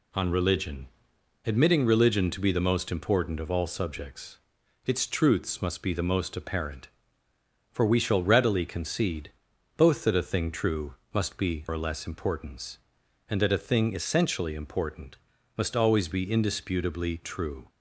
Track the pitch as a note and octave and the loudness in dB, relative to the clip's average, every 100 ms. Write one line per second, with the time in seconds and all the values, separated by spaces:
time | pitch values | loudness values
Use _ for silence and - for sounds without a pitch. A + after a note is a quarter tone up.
0 | _ G2 F2+ F2+ F2+ F#2 - C2+ C2 _ | _ -2 0 2 2 2 -2 -8 -12 _
1 | _ _ _ _ - G#2+ E3 E3 A#2+ A2+ | _ _ _ _ -2 2 4 4 4 6
2 | A#2 G#2 F2+ G2 G2 F2 F2+ F#2 - E2+ | 4 4 0 0 0 2 2 2 0 -6
3 | - G2 E2+ D#2 D#2+ F2+ E2+ - E2+ - | 0 0 0 -4 -2 -2 -2 -4 -6 -6
4 | C#2 - - - _ _ _ _ - B2 | -12 -14 -18 -20 _ _ _ _ -4 -2
5 | - - D3+ G2 - - F2+ - G2 E2+ | -4 2 4 4 0 -4 -4 -4 -4 -2
6 | F2 F#2 E2+ F2+ - F#2 D2+ C#2 - _ | 0 0 -2 -8 -6 -4 -4 -10 -18 _
7 | _ _ _ _ _ _ _ - G#2+ A#2 | _ _ _ _ _ _ _ 0 2 2
8 | - G2+ F2+ A#2 A#2 F#2+ E2 F2 E2 - | 4 2 6 6 6 0 -2 -6 -6 -2
9 | G#2 D#2 D2 _ _ _ _ - E3 C#3+ | -2 -2 -10 _ _ _ _ 4 4 4
10 | A2+ F2+ E2 F2+ E2 - F#2 D#2+ C#2+ - | 2 2 0 -2 -2 -2 -2 -2 -6 -12
11 | _ G#2 F#2+ - F#2 D#2 D2+ E2 D#2+ D#2 | _ -4 -4 -2 -2 -2 -4 -4 -4 -6
12 | - D#2+ G2+ E2 D2 C2+ - - _ _ | -8 -4 -4 -4 -8 -12 -14 -16 _ _
13 | _ _ _ G#2 G2 F#2+ - A#2+ A2 F#2 | _ _ _ 0 2 2 2 0 0 -2
14 | - E3 F3 - E2 D#2 D2+ - D#2+ - | 0 0 0 -2 -4 -6 -6 -4 -4 -6
15 | C#2 - _ _ _ - G#2+ A#2+ A2+ G#2+ | -18 -18 _ _ _ -6 -2 2 4 4
16 | E2 F#2 F#2+ A2+ G#2+ - - F2+ F2 E2 | 2 -4 0 0 0 -4 -4 -2 -2 -4
17 | F2 E2 - - D#2+ C2+ B1 _ | -4 -4 -8 -6 -6 -8 -16 _